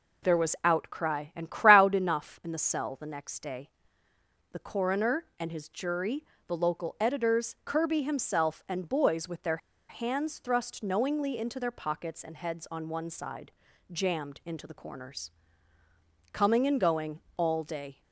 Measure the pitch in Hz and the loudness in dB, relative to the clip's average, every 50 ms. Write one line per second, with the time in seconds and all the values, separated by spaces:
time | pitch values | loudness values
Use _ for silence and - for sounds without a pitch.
0 | _ _ _ _ - 185 175 165 165 156 - - - 175 165 156 - - - - | _ _ _ _ 2 2 4 4 2 -2 -2 0 2 2 2 2 0 -8 -8 -4
1 | 170 160 151 147 151 151 _ - 165 - - - - 220 208 202 196 196 190 190 | -4 -2 -2 -4 -6 -10 _ -10 -10 -10 -8 6 10 12 12 12 10 8 4 2
2 | 185 180 160 151 - - - - - 170 160 156 - - - 147 127 110 - - | 2 2 0 0 -2 -8 -20 -12 -8 -8 -6 -4 -4 -4 -2 -2 -2 -4 -6 -8
3 | 151 151 151 143 - - - - - 147 131 123 143 _ _ _ _ _ _ _ | -8 -10 -10 -10 -10 -12 -14 -10 -8 -8 -8 -8 -10 _ _ _ _ _ _ _
4 | _ _ _ _ _ _ _ _ _ _ - 180 _ - - 202 185 185 190 202 | _ _ _ _ _ _ _ _ _ _ -14 -14 _ -4 -2 0 2 2 2 2
5 | 214 233 262 330 339 _ _ _ 170 165 165 156 151 - - - - 175 175 175 | 2 2 0 0 -4 _ _ _ -8 -6 -6 -8 -10 -10 -12 -6 -4 -4 -2 -2
6 | 185 208 262 302 _ _ _ _ _ - 180 160 170 175 175 - 175 156 - _ | -2 -2 -4 -4 _ _ _ _ _ -6 -2 2 2 2 2 0 -6 -6 -2 _
7 | 208 247 277 247 233 226 226 233 233 - - _ _ - - 302 330 277 320 311 | 0 0 2 2 2 2 2 2 0 -4 -12 _ _ -2 0 0 2 2 0 0
8 | 262 277 294 262 - - - 170 160 160 156 - _ - 185 185 180 156 - 294 | 0 0 -2 -4 -2 0 2 2 2 2 0 -4 _ -6 -4 -4 -2 -2 0 4
9 | 311 208 165 165 160 170 175 - _ 170 160 165 _ _ _ _ _ - - - | 4 4 4 2 -4 -8 -10 -6 _ -2 -2 -2 _ _ _ _ _ -20 -10 -6
10 | 233 233 254 285 302 311 - - _ 247 247 240 240 - - - 226 190 185 202 | -4 -2 -2 -2 -4 -4 -6 -10 _ 0 0 0 0 -4 -12 -8 -4 -2 0 0
11 | 254 277 294 302 285 277 269 - 226 240 - 262 240 240 - - - 156 151 - | 2 0 0 -2 -2 -4 -4 -4 -4 -6 -4 -4 -6 -6 -6 -6 -4 -4 -4 -4
12 | - 165 160 - - - 165 - 175 170 170 170 - - 165 160 160 160 160 160 | -6 -8 -8 -8 -14 -14 -12 -8 -6 -6 -6 -6 -8 -10 -8 -8 -6 -6 -6 -6
13 | 165 165 - - 156 135 127 - - - _ _ _ _ _ _ _ _ 180 156 | -6 -8 -10 -10 -10 -10 -10 -10 -14 -16 _ _ _ _ _ _ _ _ -6 -2
14 | 190 185 175 160 147 143 139 - _ 170 165 151 - 156 156 - - 156 139 131 | 0 0 0 -2 -4 -8 -10 -12 _ -8 -8 -8 -8 -12 -14 -12 -12 -12 -10 -10
15 | 127 131 - - - - _ _ _ _ _ _ _ _ _ _ _ _ _ _ | -12 -12 -12 -12 -14 -14 _ _ _ _ _ _ _ _ _ _ _ _ _ _
16 | _ _ _ _ _ _ - - 208 208 226 240 262 277 285 254 185 170 160 160 | _ _ _ _ _ _ 0 2 4 4 4 4 4 2 2 2 2 2 2 0
17 | 156 156 151 160 _ - _ - 170 165 160 160 156 156 160 143 143 143 143 _ | -4 -6 -8 -10 _ -12 _ 0 0 0 0 0 -2 -4 -6 -8 -8 -10 -12 _
18 | _ _ | _ _